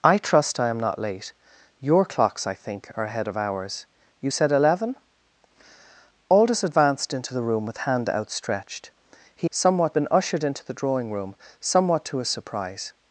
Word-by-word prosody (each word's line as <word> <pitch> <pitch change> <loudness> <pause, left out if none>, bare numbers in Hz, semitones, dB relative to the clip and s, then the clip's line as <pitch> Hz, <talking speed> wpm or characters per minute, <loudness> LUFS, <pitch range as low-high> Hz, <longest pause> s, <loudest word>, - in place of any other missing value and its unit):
"I 185 - +8
trust 150 -10 +3
I 120 -1 +2
am 115 0 -3
not 110 -1 -1
late. 100 -3 -7 0.5
Your 160 +8 +4
clocks, 180 - 0
I 95 - -3
think, 100 +1 -11
are 110 - -3
ahead 110 0 -5
of 105 0 -6
ours. 100 -2 -4 0.3
You 135 - -3
said 145 +2 +2
eleven?" 165 - +3 1.3
Aldous 215 +3 +6
advanced 150 -6 +3
into 130 -1 -6
the 125 -1 -2
room 110 -2 -1
with 115 - -8
hand 125 -3 -1
outstretched. 105 -1 -5 0.4
He 170 - -2
somewhat 175 -4 +3
been 150 -1 +1
ushered 175 -3 +2
into 140 -3 -3
the - - -8
drawing 130 -5 -2
room, 100 -1 -7 0.3
somewhat 175 -4 +3
to 140 - -4
his 125 - -3
surprise. 95 -3 -5
130 Hz, 170 wpm, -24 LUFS, 110-160 Hz, 1.3 s, I